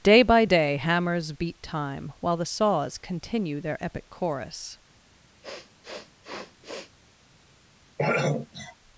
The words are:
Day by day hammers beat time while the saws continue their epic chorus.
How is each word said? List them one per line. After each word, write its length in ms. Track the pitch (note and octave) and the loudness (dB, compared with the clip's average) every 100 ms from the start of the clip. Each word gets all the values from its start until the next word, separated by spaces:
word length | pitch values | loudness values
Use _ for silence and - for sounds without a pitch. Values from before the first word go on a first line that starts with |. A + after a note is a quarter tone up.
Day 200 | G3+ A3 | 8 8
by 220 | A3+ A#3 | 8 6
day 340 | A3+ F3 D3 C#3+ | 6 4 4 0
hammers 560 | D#3 F3 F3 F3 D#3 | 0 0 0 -2 -4
beat 280 | D3 E3+ - | -6 -8 -8
time 500 | - D#3+ C#3+ C#3 D3+ - | -8 -6 -6 -8 -12 -6
while 180 | F3 E3+ | -2 -2
the 80 | |
saws 540 | E3 - G#3+ E3+ C#3 - | -2 0 2 2 -2 -8
continue 640 | - F3 - A#3 F3 C#3+ | -8 -10 -4 -4 -2 -4
their 180 | D#3 - | -6 -6
epic 300 | - - - | -6 -10 -14
chorus. 680 | - F3 C#3 C#3 - - - _ _ _ _ _ _ - - - _ - - - _ - - - _ - - - _ _ _ _ - _ _ _ _ _ - - - - - - - - - _ | -6 -4 -4 -8 -12 -14 -16 _ _ _ _ _ _ -18 -16 -18 _ -16 -16 -16 _ -16 -14 -14 _ -14 -14 -14 _ _ _ _ -20 _ _ _ _ _ -4 0 2 0 -2 -6 -16 -18 -20 _